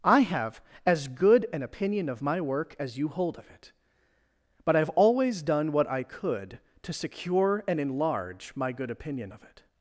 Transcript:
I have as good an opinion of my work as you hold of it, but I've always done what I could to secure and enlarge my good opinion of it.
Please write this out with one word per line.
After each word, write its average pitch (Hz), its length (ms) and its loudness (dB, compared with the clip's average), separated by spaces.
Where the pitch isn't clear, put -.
I 226 180 8
have 151 400 0
as 156 220 2
good 196 460 6
an 151 80 -4
opinion 196 480 -4
of 123 140 -6
my 147 180 0
work 151 400 -4
as 123 180 -6
you 151 120 -2
hold 175 280 -4
of - 120 -20
it, - 220 -20
but 160 100 4
I've 156 140 2
always 233 520 2
done 151 300 0
what 147 180 2
I 131 140 -4
could 107 560 -6
to 175 100 -10
secure 190 760 -2
and 170 120 0
enlarge 131 760 -4
my 131 160 -4
good 123 180 -8
opinion 120 420 -8
of - 140 -20
it. - 200 -20